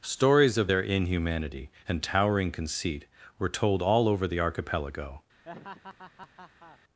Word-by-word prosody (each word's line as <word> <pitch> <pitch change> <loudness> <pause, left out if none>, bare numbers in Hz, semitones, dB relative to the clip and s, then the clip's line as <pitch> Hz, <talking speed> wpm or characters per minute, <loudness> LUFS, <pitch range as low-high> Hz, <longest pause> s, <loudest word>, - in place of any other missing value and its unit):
Stories 135 -3 +5
of 105 -4 +2
their 95 -1 +3
inhumanity 85 -7 -3 0.2
and 85 -3 -3
towering 100 -2 +1
conceit 75 -3 -5 0.3
were - - -2
told 100 -4 0
all 110 +5 +3
over 100 -3 0
the 85 0 -4
archipelago. 75 -3 -5
90 Hz, 110 wpm, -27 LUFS, 80-100 Hz, 0.3 s, Stories